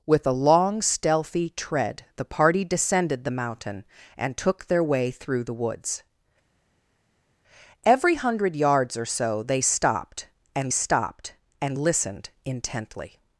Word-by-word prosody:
With 155 -1 +4
a 135 - +3
long 165 +11 +4
stealthy 165 -2 +1
tread - - -4
the - - -7
party 170 +5 +3
descended 175 -6 +1
the 125 -3 -4
mountain 110 -5 -7 0.3
and 130 - -4
took 190 +6 -1
their 175 -1 +2
way 130 -5 0
through 125 -1 -4
the 120 - -8
woods. 115 -1 -4 1.8
Every 265 +10 +6
hundred 225 - -1
yards 140 -5 +2
or 115 - -4
so 110 -2 -2
they 130 +1 -1
stopped - - +1 0.3
and 135 -2 -1
stopped - - 0 0.3
and 140 -1 -3
listened 145 - 0
intently. 120 -4 -8
140 Hz, 130 wpm, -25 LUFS, 125-175 Hz, 1.8 s, Every